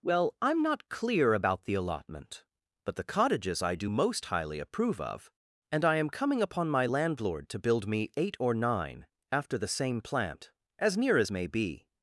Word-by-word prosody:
"Well, 175 0 +2
I'm 310 +5 +3
not 305 -2 -1
clear 225 - +3
about 95 -3 +1
the 100 - -1
allotment; 90 -3 -6 0.4
but - - -4
the - - -5
cottages - - +1
I 85 0 0
do 105 +3 -4
most 210 - +1
highly 75 -3 -2
approve 75 - -2
of, - - -8 0.4
and 155 +2 +1
I 160 -1 +6
am 155 -1 +1
coming 280 - 0
upon 175 -4 0
my 130 -3 +3
landlord 130 - -1
to - - -6
build 115 -3 +1
me 110 0 -1
eight 185 +7 -1
or 125 -1 +2
nine, 110 - -1 0.3
after - - 0
the - - -4
same 125 -4 -1
plant, - - -4 0.3
as 215 0 +2
near 250 +1 +5
as - - +3
may 90 -3 -3
be. 100 -6 -3
120 Hz, 190 wpm, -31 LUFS, -, 0.4 s, I